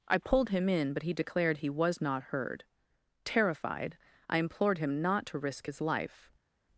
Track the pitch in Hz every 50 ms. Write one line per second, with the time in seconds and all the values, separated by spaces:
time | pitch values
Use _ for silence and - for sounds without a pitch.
0 | _ - 190 180 - - - 262 262 214 196 180 185 196 185 165 147 135 139 147
1 | 151 170 175 - 165 - - 180 170 165 156 143 147 143 143 151 165 175 170 -
2 | 160 143 135 131 131 - - 135 123 - - - - _ _ _ _ _ _ _
3 | _ _ _ _ _ - - 233 214 185 156 - - - 76 73 - 165 - _
4 | - - _ _ _ - - 165 170 160 - - 202 208 190 156 156 139 139 147
5 | 160 180 196 208 - - - 147 147 143 131 - - - 143 - 156 160 147 107
6 | 78 - - - - - _ _ _ _ _ _ _ _ _